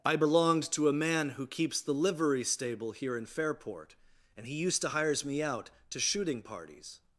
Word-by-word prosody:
I 155 - +4
belonged 160 +1 +4
to 150 -1 +3
a 145 - +5
man 155 0 +1
who 135 +1 -8
keeps 160 +5 -1
the 150 - -2
livery 150 -5 +1
stable 115 -3 -2
here 125 +3 -5
in 115 -2 -7
Fairport, 155 +5 -6 0.4
and 105 +3 -15
he 140 - -7
used 175 +3 +1
to - - 0
hires 150 -2 +1
me 140 +2 -2
out 150 -2 -4 0.2
to 130 - -7
shooting 150 - +1
parties. - - -14
150 Hz, 190 wpm, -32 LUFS, 130-160 Hz, 0.4 s, a